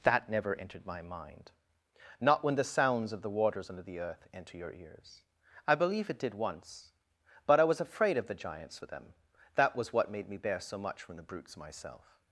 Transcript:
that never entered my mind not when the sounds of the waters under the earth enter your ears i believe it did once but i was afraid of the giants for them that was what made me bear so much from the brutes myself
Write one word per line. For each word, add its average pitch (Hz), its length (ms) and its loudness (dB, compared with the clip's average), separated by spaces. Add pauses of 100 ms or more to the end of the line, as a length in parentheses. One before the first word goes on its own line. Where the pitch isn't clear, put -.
that 120 260 4
never 104 260 0
entered 92 300 -12
my 87 160 -6
mind 85 500 -12 (680)
not 143 240 6
when 143 120 4
the 131 80 4
sounds 120 500 2
of 98 80 -8
the 107 80 -4
waters 104 400 2
under 92 120 -10
the 90 180 -8
earth 85 340 -8
enter 90 240 -14
your 85 140 -8
ears - 520 -18 (440)
i 151 80 8
believe 190 340 0
it 135 100 -6
did 117 140 -2
once 101 580 -6 (540)
but 147 140 8
i 160 40 8
was 160 180 2
afraid 185 360 2
of 107 100 0
the 104 80 -4
giants 82 440 -10
for - 100 -12
them - 280 -14 (400)
that 139 200 4
was 117 180 -4
what 113 180 4
made 104 180 -6
me 101 80 -8
bear 95 240 -2
so - 180 -8
much 98 240 -6
from 87 140 -16
the 85 60 -16
brutes 82 340 -12
myself - 640 -16 (140)